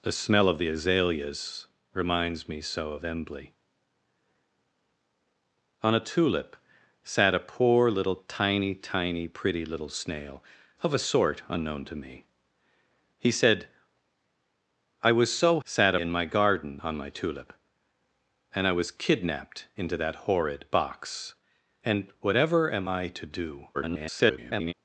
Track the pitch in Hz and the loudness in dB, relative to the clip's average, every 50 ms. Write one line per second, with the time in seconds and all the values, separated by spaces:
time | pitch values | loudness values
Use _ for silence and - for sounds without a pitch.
0 | - 110 - - - - 107 104 101 92 82 76 87 80 80 80 80 92 92 95 | -4 -4 -4 -2 2 4 6 6 6 4 4 2 0 -2 -2 0 2 2 4 4
1 | 90 90 85 73 71 73 71 - - - - - - _ _ _ _ _ _ 95 | 4 2 0 0 -4 -6 -8 -8 -10 -10 -12 -14 -16 _ _ _ _ _ _ -2
2 | 90 87 85 87 85 85 85 76 - - 80 76 76 - - 85 80 76 76 69 | 0 0 0 0 0 -2 -4 -6 -8 -8 -8 -8 -8 -8 -6 -6 -6 -6 -6 -6
3 | 80 85 82 82 78 - 78 67 69 - _ _ _ _ _ _ _ _ _ _ | -6 -6 -6 -6 -6 -8 -10 -12 -14 -16 _ _ _ _ _ _ _ _ _ _
4 | _ _ _ _ _ _ _ _ _ _ _ _ _ _ _ _ _ _ _ _ | _ _ _ _ _ _ _ _ _ _ _ _ _ _ _ _ _ _ _ _
5 | _ _ _ _ _ _ _ _ _ _ _ _ _ _ _ _ - 110 113 113 | _ _ _ _ _ _ _ _ _ _ _ _ _ _ _ _ 0 2 2 2
6 | - - - 175 170 139 92 73 67 - - - _ _ _ _ _ _ _ _ | 0 0 0 2 2 4 2 0 -2 -6 -16 -20 _ _ _ _ _ _ _ _
7 | _ - - - 101 95 90 87 - - - - 123 120 120 120 120 120 110 98 | _ -4 2 4 4 4 4 2 -2 -4 -2 2 4 6 6 6 6 4 2 2
8 | 92 95 92 - _ - - - 104 101 101 101 98 98 95 95 - - - 92 | 0 0 -2 -4 _ -14 -2 0 2 2 2 2 0 0 -2 -6 -8 -4 -2 -2
9 | 87 87 87 85 85 82 _ - - 98 87 85 80 80 82 76 78 71 - - | 0 0 -2 -4 -6 -8 _ -2 -2 -2 -2 0 -4 -4 -6 -8 -8 -8 -8 -8
10 | - - 80 76 73 71 69 69 _ - - - _ _ _ _ - 170 143 131 | -6 -6 -6 -6 -8 -12 -14 -16 _ -20 -20 -20 _ _ _ _ -4 -2 -2 -2
11 | - - - 135 98 78 73 - - - 87 87 80 78 76 71 69 - 76 76 | -2 0 2 2 2 2 0 -4 -8 -6 -4 -4 -2 -4 -6 -6 -8 -10 -10 -12
12 | 67 65 65 - _ _ _ _ _ _ _ _ _ _ _ _ _ _ _ _ | -12 -12 -18 -20 _ _ _ _ _ _ _ _ _ _ _ _ _ _ _ _
13 | _ _ _ _ - 123 113 - - 117 107 90 - - _ _ _ _ _ _ | _ _ _ _ 0 0 2 4 4 4 4 4 -2 -16 _ _ _ _ _ _
14 | _ _ _ _ _ _ _ _ _ _ _ _ _ _ _ _ _ _ _ _ | _ _ _ _ _ _ _ _ _ _ _ _ _ _ _ _ _ _ _ _
15 | - 117 117 117 120 113 - - - 170 170 156 - - - - 104 98 90 87 | 4 4 6 6 4 2 2 2 4 4 4 2 0 -2 2 4 4 6 4 2
16 | 85 85 85 87 85 80 80 104 104 104 98 82 76 73 69 69 - 82 78 73 | 0 0 0 -2 -2 0 2 2 4 4 2 0 -2 -10 -12 -8 -6 -6 -6 -6
17 | 69 71 - - - 85 73 67 65 _ - _ _ _ _ _ _ _ _ _ | -8 -10 -8 -6 -6 -6 -6 -6 -14 _ -20 _ _ _ _ _ _ _ _ _
18 | _ _ _ _ _ _ _ _ _ _ - 98 95 95 90 87 85 - - - | _ _ _ _ _ _ _ _ _ _ -4 0 0 2 2 2 0 -2 -6 -4
19 | - - 160 107 90 85 76 69 - _ - - - _ _ - 92 80 87 78 | 0 0 0 2 0 -4 -4 -4 -8 _ -16 -18 -18 _ _ -6 -4 -4 -2 -2
20 | 80 78 80 - - - 98 87 80 73 71 69 - _ - 90 76 67 65 - | -4 -4 -4 -4 -2 0 0 2 2 -2 -4 -6 -8 _ 0 0 0 0 -6 -12
21 | - - - - - - - _ _ _ _ _ _ _ _ _ _ 120 107 101 | -12 -12 -12 -12 -12 -14 -16 _ _ _ _ _ _ _ _ _ _ 0 0 0
22 | 95 - - _ - 104 98 120 147 160 170 165 160 - - 101 92 90 92 92 | -2 -6 -16 _ -2 2 2 4 2 4 2 0 0 0 -2 -4 -2 -2 -4 -4
23 | 90 87 - - - 76 76 92 85 80 71 69 69 - _ 71 73 85 87 76 | -4 -6 -8 -10 -14 -10 -8 -6 -6 -6 -8 -12 -16 -8 _ -6 -4 -4 -4 -6
24 | 78 78 - - 127 110 - - - - 117 104 85 82 87 _ | -6 -10 0 4 4 4 4 2 -8 -6 -6 -4 -4 -4 -6 _